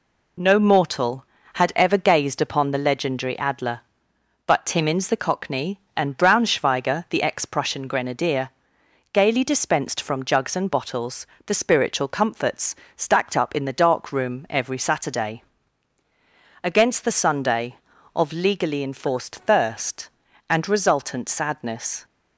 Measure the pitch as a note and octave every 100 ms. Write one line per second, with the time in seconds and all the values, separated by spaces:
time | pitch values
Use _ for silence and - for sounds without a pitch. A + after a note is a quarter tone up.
0 | _ _ _ - F#3 G#3 G#3 G3 E3+ -
1 | A#2+ B2+ _ _ _ - F3+ - F3+ G3
2 | G3 E3 C#3 - D3+ D3 C#3+ C#3 C#3+ C#3
3 | C#3 C3 C3 - C#3 C3 B2 A#2+ _ _
4 | _ _ _ _ - - - F3 D#3 E3+
5 | F#3 E3 - - - C3+ D#3+ G3+ _ -
6 | C#3+ C3 F3+ A3 A3+ - C#3+ B2+ C3 D3+
7 | - E3 D3+ - - D3+ C3+ C#3+ C3 C3+
8 | B2+ B2 E3 C3+ C3 _ _ _ _ _
9 | _ G#3 G#3 A#3 C4 D4 - D#3+ C#3+ -
10 | - C3+ C3 C#3 B2+ F3+ F#3+ C3+ - B2
11 | A#2+ - - _ - G#2+ - D#3 - -
12 | C3+ - G#3+ - C3 - - - - -
13 | - - - C3+ B2 D3+ C#3 B2+ E3+ E3
14 | - C3+ B2+ B2 - C#3+ B2+ C3 - D#3
15 | - B2 G#2+ A2+ _ _ _ _ _ _
16 | _ _ _ _ _ _ F3+ G#3 A#3+ A#3+
17 | A#3+ - E3+ D3 C3 A#2 A#2+ - _ _
18 | _ - D#3 D#3+ F#3 G3 E3 D3 C3+ C3+
19 | D3 B2+ - - - G#3 A2+ A2+ - -
20 | - _ _ _ _ D#3+ F3+ G#3 F#3+ D3
21 | - B2+ A#2 - D3+ D3 A#2+ A2 - -
22 | - _ _